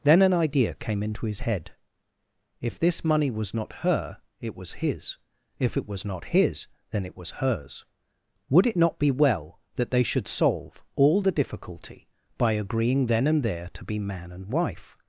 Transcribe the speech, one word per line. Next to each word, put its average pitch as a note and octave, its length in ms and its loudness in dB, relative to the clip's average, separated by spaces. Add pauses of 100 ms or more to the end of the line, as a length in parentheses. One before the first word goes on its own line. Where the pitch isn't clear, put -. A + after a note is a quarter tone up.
Then D#3+ 180 8
an F#3+ 120 6
idea C#3+ 400 2
came G#2 300 -4
into G#2+ 220 -4
his G#2+ 160 -4
head. G2 340 -2 (880)
If - 180 -4
this E3+ 240 2
money D3+ 280 2
was G#2+ 220 -2
not - 300 -6
her, G2 380 0 (200)
it A#2 140 -6
was G2 180 -10
his. G#2+ 440 -4 (420)
If B2+ 180 0
it A#2 120 -2
was G2+ 160 -6
not G2 200 -4
his, D#3 420 0 (240)
then G2 140 -2
it F2+ 120 -10
was F2+ 140 -8 (120)
hers. E2+ 420 -4 (640)
Would F3+ 180 4
it G#3+ 120 0
not E3 220 2
be D3 120 2
well A2+ 500 0 (140)
that B2 160 -2
they B2 120 2
should - 260 -2
solve F2 560 -2 (100)
all D3+ 260 4
the F#3+ 120 2
difficulty - 760 -6 (300)
by A2+ 160 2
agreeing A2+ 540 0
then A#2 200 2
and D#3 160 2
there F2 300 -4
to - 120 -12
be G#2+ 140 -4
man F#2 320 -6
and F#2 200 -10
wife? C3 460 -4 (120)